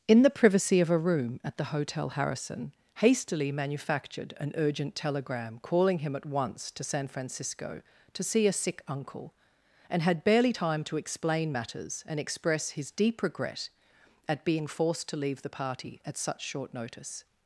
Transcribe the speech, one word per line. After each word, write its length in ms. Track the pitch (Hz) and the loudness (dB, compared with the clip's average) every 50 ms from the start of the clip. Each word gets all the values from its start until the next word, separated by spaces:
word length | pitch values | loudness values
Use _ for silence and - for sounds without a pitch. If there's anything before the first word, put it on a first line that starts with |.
| _ | _
In 160 | - 220 233 262 | 8 8 10 10
the 80 | 277 | 8
privacy 480 | - - - 214 185 196 - - 202 180 | 6 8 6 8 8 6 4 4 4 4
of 100 | 175 156 | 6 4
a 80 | 175 | 4
room 420 | 160 160 180 175 147 123 117 127 - - | 2 4 2 2 2 0 -2 -6 -6 -8
at 140 | - - | -8 -6
the 80 | - 123 | -6 -6
hotel 440 | - - 147 147 - - 160 147 139 | -2 -2 -2 -4 -2 -4 -4 -4 -4
Harrison 640 | - 147 139 143 131 - - - - - 151 143 _ _ _ _ _ | -2 -2 -2 -2 -2 -4 -8 -10 -8 -8 -8 -10 _ _ _ _ _
hastily 560 | - 208 240 262 - - - 180 156 143 139 | 6 6 6 6 6 2 -4 -2 0 0 0
manufactured 840 | 143 147 139 139 147 143 - - 156 139 - - - - - - - - | 0 -2 -2 -2 -4 -4 -2 -2 -2 -2 -2 -6 -10 -10 -10 -10 -8 -6
an 120 | 147 143 - | -6 -4 -2
urgent 380 | - 156 147 147 - 147 - - | 0 0 0 0 0 -6 -6 -6
telegram 640 | - - 151 139 143 127 - 127 120 117 113 110 123 | -4 -4 -2 -2 -2 -4 -4 -6 -6 -6 -8 -10 -12
calling 400 | - - 170 175 185 190 185 160 | -4 0 2 4 4 4 2 0
him 160 | 143 151 135 | -2 -4 -4
at 100 | 139 - | -6 -6
once 460 | 151 139 139 131 - - - - - | -2 -2 0 0 -2 -4 -8 -12 -12
to 120 | _ - 151 | _ -10 -6
San 240 | - - 143 139 | -4 -4 -4 -4
Francisco 720 | 131 - 135 131 127 - - 143 - - - - - - - - _ _ _ _ _ _ | -4 -6 -8 -8 -8 -8 -8 -8 -8 -8 -8 -10 -10 -10 -12 -14 _ _ _ _ _ _
to 100 | - 180 | -8 -6
see 240 | - - 226 214 | 0 2 4 4
a 60 | 202 185 | 4 2
sick 280 | - - - - - - | 2 -2 -4 -4 -6 -8
uncle, 460 | - 139 139 135 - - 131 - - _ _ _ _ _ _ _ _ _ _ _ _ | -8 -8 -8 -8 -10 -12 -12 -12 -14 _ _ _ _ _ _ _ _ _ _ _ _
and 120 | - 175 | -2 2
had 220 | 156 185 175 156 - | 4 4 2 4 4
barely 300 | 214 214 233 247 254 | 6 6 6 6 4
time 320 | 220 - 180 165 156 156 151 | 2 0 0 0 0 -2 -2
to 120 | - 160 | -4 -4
explain 560 | 151 - - - - - 160 156 160 160 156 | -4 -4 -6 -10 -4 -2 0 0 0 0 -2
matters 540 | 143 120 117 - - - - - - - - | -2 -4 -4 -6 -8 -10 -8 -8 -10 -12 -8
and 140 | - 156 151 | -6 -6 -6
express 500 | 139 - - - - 165 156 151 - - | -4 -6 -8 -2 0 0 0 0 -2 -6
his 200 | - 160 139 - | -6 -8 -10 -8
deep 320 | _ - 202 233 226 - | _ 2 2 2 2 0
regret 460 | - 180 - - - - - - - - _ _ _ _ _ _ _ _ _ _ _ - | -4 -4 -2 -4 -6 -6 -6 -10 -12 -12 _ _ _ _ _ _ _ _ _ _ _ -4
at 160 | 151 135 _ | -4 0 _
being 220 | 175 160 160 151 | 0 0 0 -2
forced 420 | 143 - - 165 165 160 - - - | -6 -2 0 0 0 0 -2 -6 -8
to 80 | - | -6
leave 260 | 151 139 143 139 - | -4 -4 -4 -4 -4
the 60 | - - | -8 -12
party 520 | - - 139 131 127 - - 143 - - _ | -8 -6 -6 -6 -6 -8 -10 -14 -14 -12 _
at 120 | - 135 | -10 -8
such 280 | - - - - - - | -6 -6 -6 -6 -6 -10
short 300 | - - 143 131 - - | -8 -8 -8 -8 -8 -8
notice. 500 | 123 117 117 - - 135 - - - - _ _ _ _ | -10 -10 -10 -12 -14 -14 -14 -14 -14 -16 _ _ _ _